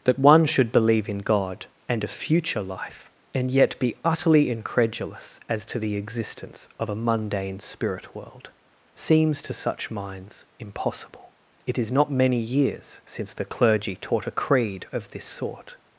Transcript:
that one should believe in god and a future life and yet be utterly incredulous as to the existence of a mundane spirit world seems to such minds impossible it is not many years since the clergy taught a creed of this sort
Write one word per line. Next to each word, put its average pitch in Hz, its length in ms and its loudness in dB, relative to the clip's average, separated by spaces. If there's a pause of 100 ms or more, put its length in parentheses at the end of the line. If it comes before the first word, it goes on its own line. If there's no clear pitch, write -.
that 127 120 4
one 151 280 8
should 123 260 2
believe 113 360 4
in 101 120 -4
god 98 480 0 (200)
and 113 160 -2
a 104 40 -4
future - 540 -2
life - 500 -10 (220)
and 127 180 0
yet 131 280 4
be 123 240 0
utterly 160 460 4
incredulous 113 960 -2
as 110 200 -4
to - 120 -4
the 104 160 -2
existence - 720 -6 (120)
of 110 100 -4
a 104 80 -4
mundane 104 640 -2
spirit - 560 -6
world - 360 -16 (440)
seems 156 460 2
to - 120 -4
such - 380 -4
minds 98 540 -10 (120)
impossible - 760 -8 (320)
it 123 120 -2
is 113 140 -2
not 147 200 2
many 127 280 2
years 117 680 -2
since - 280 -6
the - 120 -4
clergy 107 500 2
taught - 300 -4
a 113 60 -6
creed 110 600 0
of 117 180 -6
this - 160 -8
sort - 520 -8 (200)